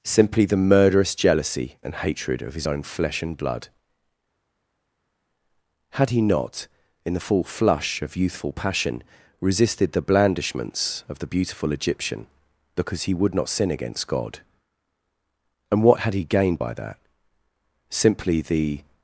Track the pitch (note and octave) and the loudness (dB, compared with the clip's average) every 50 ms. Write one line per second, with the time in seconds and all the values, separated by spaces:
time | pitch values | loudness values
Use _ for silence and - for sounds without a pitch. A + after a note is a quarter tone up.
0 | _ - - - G#2+ G#2 - A2+ G#2 F#2 G#2 F#2+ F#2+ F#2+ G2 G2 G2 G2 F#2 G2 | _ 2 4 4 4 4 4 2 2 2 2 0 4 6 6 6 6 6 6 4
1 | G2 - - - - F#2 D#2+ D#2 D2 - - C#2 B1 B1+ - _ _ - - - | 2 2 -2 2 4 4 4 4 0 -4 -6 -6 -8 -8 -10 _ _ -12 -8 -4
2 | - F2+ - - - - B1+ B1 A1+ A#1 C#2+ D#2+ D2 D#2 C#2+ D2 C#2+ - - - | -4 -4 -4 -4 -4 -6 -6 -6 -6 -10 -10 -6 -4 -4 -4 -4 -6 -8 -4 -4
3 | E2 D2+ - - E2 E2 D#2+ - D2+ C2+ B1 A#1 - - _ _ _ _ _ _ | -4 -2 -2 -6 -6 -8 -6 -6 -4 -6 -6 -6 -10 -16 _ _ _ _ _ _
4 | _ _ _ _ _ _ _ _ _ _ _ _ _ _ _ _ _ _ _ _ | _ _ _ _ _ _ _ _ _ _ _ _ _ _ _ _ _ _ _ _
5 | _ _ _ _ _ _ _ _ _ _ _ _ _ _ _ _ _ _ - - | _ _ _ _ _ _ _ _ _ _ _ _ _ _ _ _ _ _ 0 0
6 | C3+ - B2 A#2 A2 G#2 F#2 C#2+ A#1+ - - - - _ _ _ _ _ _ _ | 0 2 4 2 4 4 2 2 0 -6 -10 -14 -16 _ _ _ _ _ _ _
7 | _ F2 F2+ F2+ - - G#2+ F#2 E2 - - - A2+ G2+ E2 D2 - - - - | _ -4 -4 -4 0 0 0 0 0 -2 -4 2 2 2 2 2 -2 -6 -6 -6
8 | D2 D2 - F2+ F#2 F2+ - - - D2 C#2 - - G2 F#2 - - D#2 A#1 B1 | -8 -8 -2 -2 -2 -2 -2 -4 -8 -8 -6 -4 -4 -4 -2 -2 -4 -4 -6 -6
9 | - _ _ _ _ _ _ _ - F#2+ F#2+ F#2+ A#2 A2+ - - G2+ E2 - F2 | -12 _ _ _ _ _ _ _ -2 0 4 4 2 2 4 0 -2 0 0 -2
10 | D#2 - G2 G2 G2+ G2+ F2+ E2 - - - B1+ A#1 G#1 - - - - - - | 0 4 4 6 6 4 2 0 -4 -6 -6 -6 -8 -6 -6 -6 -6 -6 -8 -10
11 | - - - - - C#2+ - F#2 F#2 - - - - D2+ D2 C#2 - - C#2+ - | -12 -14 -10 -10 -8 -4 -2 -2 -2 -2 -4 -6 -4 -4 -4 -2 -2 -4 -4 -4
12 | - - A1 G#1+ A1 _ _ _ _ _ _ _ _ _ _ - F2+ - F#2+ E2+ | -6 -8 -8 -8 -12 _ _ _ _ _ _ _ _ _ _ -4 -4 -4 -6 -6
13 | - - F#2+ E2+ G2 G2+ F2 F#2 - - - - G#2+ F2+ D2+ B1+ B1 A#1+ G#1+ - | -2 -4 0 2 2 2 2 0 -2 -2 -2 -2 0 0 0 -4 -6 -8 -8 -8
14 | - - C#2 B1+ A#1 A1 - - _ _ _ _ _ _ _ _ _ _ _ _ | -6 -4 -4 -4 -4 -6 -12 -16 _ _ _ _ _ _ _ _ _ _ _ _
15 | _ _ _ _ _ _ _ _ _ _ _ _ _ _ G#2 G#2 A2 A#2 - - | _ _ _ _ _ _ _ _ _ _ _ _ _ _ 0 4 6 6 6 6
16 | - A2+ F#2+ G2 E2+ C#2+ G#2+ G2 G2 F#2 F2 C#2+ A#1+ A#1 A1+ A1+ G#1+ G#1+ G1+ _ | 2 -2 -2 -2 -2 0 0 2 2 2 0 -2 -4 -6 -6 -8 -12 -12 -14 _
17 | _ _ _ _ _ _ _ _ _ _ _ _ _ _ _ _ _ _ - - | _ _ _ _ _ _ _ _ _ _ _ _ _ _ _ _ _ _ -6 2
18 | - A2+ G2+ - - F#2 E2+ D#2+ D2 - E2 D#2+ D#2 D2+ D2 D2 - _ _ _ | 2 2 2 2 -2 0 0 0 0 0 0 0 0 -2 -4 -6 -10 _ _ _